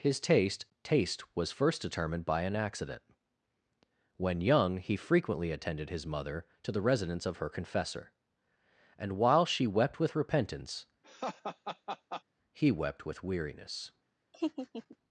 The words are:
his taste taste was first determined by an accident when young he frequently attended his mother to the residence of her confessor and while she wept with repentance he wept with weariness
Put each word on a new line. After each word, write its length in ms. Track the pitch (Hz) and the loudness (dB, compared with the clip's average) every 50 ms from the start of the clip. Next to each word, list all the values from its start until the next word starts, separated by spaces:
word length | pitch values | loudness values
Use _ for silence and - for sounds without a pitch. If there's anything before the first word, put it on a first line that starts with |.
his 180 | - 143 139 - | 4 2 2 2
taste 460 | - - 170 120 95 98 - - - _ _ _ | 4 6 6 6 6 4 0 -6 -12 _ _ _
taste 420 | _ - 156 135 92 - - - - _ _ | _ 2 2 4 4 2 -4 -10 -12 _ _
was 160 | 87 85 76 | -2 -2 -2
first 320 | - - 135 160 160 - | 0 2 2 2 2 0
determined 420 | - 87 - 92 85 78 82 85 82 | -6 -4 -2 -2 -2 -2 -2 -2 0
by 200 | - 80 80 87 | 0 0 2 0
an 120 | 95 101 | 0 0
accident 460 | 107 107 101 - - - 69 65 - _ _ _ _ _ _ _ _ _ _ _ _ _ _ _ _ _ _ _ _ _ _ _ | -2 -2 -4 -4 -6 -8 -8 -8 -12 _ _ _ _ _ _ _ _ _ _ _ _ _ _ _ _ _ _ _ _ _ _ _
when 240 | - 92 92 87 87 | -2 -2 -2 0 2
young 380 | 85 110 147 147 101 90 92 | 4 4 6 6 4 2 0
he 180 | 92 - - 107 | -4 -2 -2 -2
frequently 560 | 92 - - 165 175 - - 98 76 87 82 | -2 2 2 2 2 4 0 -2 -2 -2 -2
attended 380 | 78 73 - 87 80 76 76 - | -4 -4 -4 -6 -4 -4 -6 -6
his 160 | 90 82 80 | -6 -6 -6
mother 420 | 80 76 73 69 71 71 85 - _ _ _ | -4 -4 -4 -4 -4 -6 -8 -10 _ _ _
to 80 | - - | -8 -4
the 100 | 98 101 | -2 0
residence 460 | 95 120 135 117 95 82 87 85 - | 2 2 2 2 2 -2 -4 -2 -4
of 120 | 95 82 - | -4 -4 -4
her 100 | 76 76 | -6 -6
confessor 640 | - - 85 - - 98 87 - - - - - _ _ _ _ _ _ _ _ _ _ _ _ _ _ _ _ _ | -4 -8 -8 -2 -2 -2 -2 -2 -6 -10 -12 -12 _ _ _ _ _ _ _ _ _ _ _ _ _ _ _ _ _
and 200 | - 98 101 95 | -10 -6 -6 0
while 280 | 95 113 123 139 165 175 | 2 4 6 6 6 4
she 220 | - - - 131 | 4 2 0 0
wept 320 | 110 92 104 123 135 - - | 2 4 4 2 2 2 -2
with 160 | 165 151 - | -2 0 0
repentance 720 | 156 139 - - 151 107 - 147 139 139 - - - - _ _ _ _ - - - - 226 - - _ 196 - _ _ 202 190 _ _ - 180 _ _ _ 180 - _ _ _ _ _ _ | -2 0 2 2 2 2 0 -6 -10 -10 -12 -12 -14 -14 _ _ _ _ -20 -12 -8 -8 -8 -8 -8 _ -12 -12 _ _ -12 -12 _ _ -10 -10 _ _ _ -12 -12 _ _ _ _ _ _
he 200 | _ - 151 143 | _ 2 4 4
wept 340 | 104 78 78 71 71 - - | 4 2 -2 -4 -4 -6 -8
with 180 | 78 76 - - | -10 -8 -6 -4
weariness 720 | 90 95 87 78 73 - - - - - - - - _ _ _ _ _ _ _ _ _ - 330 311 _ - 254 _ _ 233 - _ - _ _ _ | -4 -2 -2 -2 -6 -8 -12 -14 -12 -12 -12 -12 -14 _ _ _ _ _ _ _ _ _ -6 -6 -6 _ -8 -12 _ _ -14 -14 _ -20 _ _ _